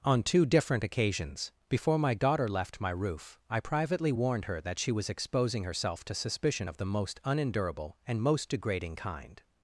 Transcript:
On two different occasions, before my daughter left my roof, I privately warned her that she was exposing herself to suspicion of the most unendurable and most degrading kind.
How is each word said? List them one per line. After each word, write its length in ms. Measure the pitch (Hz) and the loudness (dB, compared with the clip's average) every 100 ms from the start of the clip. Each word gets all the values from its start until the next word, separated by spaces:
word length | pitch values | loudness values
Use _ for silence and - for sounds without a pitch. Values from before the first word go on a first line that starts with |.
On 200 | 143 127 | 4 2
two 240 | - 180 147 | 6 4 6
different 360 | 160 - 123 | 4 4 0
occasions, 680 | 107 - 107 90 73 65 - _ _ | 0 2 2 2 -4 -6 -10 _ _
before 300 | 135 - 156 | 0 2 2
my 160 | 143 | 2
daughter 320 | 107 131 151 117 | 2 2 2 2
left 340 | 98 90 - | 0 -2 -4
my 80 | 95 | -2
roof, 480 | 90 98 78 - - _ | 0 -2 -4 -10 -20 _
I 80 | 113 | -4
privately 560 | - 151 156 175 160 | 0 -2 0 0 0
warned 340 | 117 123 120 - | 2 0 0 -2
her 160 | 85 | -4
that 160 | 90 90 | -4 -2
she 140 | - | 0
was 180 | 107 101 | 0 -2
exposing 540 | 98 - 131 123 113 | -6 -2 0 0 0
herself 400 | 90 82 95 85 | -4 -2 -4 -4
to 100 | - | -8
suspicion 560 | 101 113 - 151 - 90 | -6 -4 -2 -2 -2 -6
of 120 | 78 | -4
the 60 | |
most 360 | 95 104 98 - | -2 0 -2 -4
unendurable 720 | 135 139 135 107 90 78 78 - | -2 -2 0 0 -2 -4 -10 -10
and 160 | - 110 | -6 0
most 280 | 127 151 - | 2 0 0
degrading 480 | 127 113 92 85 80 | -4 -2 -2 -4 -6
kind. 440 | 101 76 - - _ _ | -8 -8 -12 -20 _ _